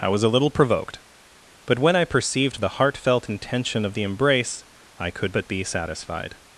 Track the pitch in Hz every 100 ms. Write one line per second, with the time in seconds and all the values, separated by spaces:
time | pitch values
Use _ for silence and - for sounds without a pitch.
0 | 95 101 113 123 147 - 135 95 - -
1 | - - - - - - - 123 156 180
2 | 165 131 - 131 135 - 98 - 139 -
3 | 135 123 - 104 - 123 123 117 104 101
4 | 101 98 139 131 120 - - - - -
5 | 87 - 98 101 - 95 95 92 82 78
6 | - 82 - - -